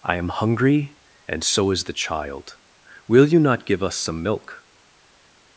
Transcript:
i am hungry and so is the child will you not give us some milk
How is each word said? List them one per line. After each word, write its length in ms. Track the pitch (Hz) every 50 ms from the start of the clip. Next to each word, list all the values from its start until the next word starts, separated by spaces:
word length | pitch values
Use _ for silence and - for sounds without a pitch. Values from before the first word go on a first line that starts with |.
| -
i 120 | 90 87
am 140 | 87 87 87
hungry 640 | - - 107 113 117 110 127 135 143 151 143 143 - _ _ _ _ _ _
and 160 | - 78 80
so 280 | 82 - - 110 98 98
is 140 | 95 87 -
the 80 | -
child 640 | - - - - 82 78 73 71 69 69 - - - _ _ _ _ _ _ - - - _ -
will 180 | 113 127 143
you 140 | 151 165 170
not 240 | 151 139 120 110 -
give 180 | - 101 90
us 140 | 98 87 -
some 260 | - - - 82 82
milk 420 | 82 101 107 - - - - - _ _ _ _ _ _ _ _ _ _ _ _ _ _ _ _ _ _ _